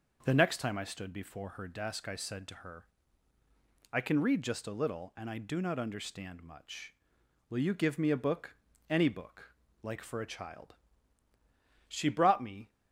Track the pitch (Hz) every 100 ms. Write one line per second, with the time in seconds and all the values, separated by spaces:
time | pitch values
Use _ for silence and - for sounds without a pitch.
0 | _ _ - 131 170 - 123 101 98 -
1 | 95 95 95 101 98 - 95 95 107 -
2 | - 95 - 98 95 95 92 85 _ _
3 | _ _ _ _ _ _ _ _ _ 123
4 | - 151 220 262 127 113 - 104 147 85
5 | 92 - 113 110 104 160 180 143 113 101
6 | - - 92 85 82 76 - - - _
7 | _ _ _ _ _ 120 156 190 160 143
8 | 151 143 139 165 - - _ _ _ 160
9 | 156 92 82 - - _ _ _ 110 113
10 | - 117 110 - 85 - - - _ _
11 | _ _ _ _ _ _ _ _ _ -
12 | 151 120 175 - 117 98 - _ _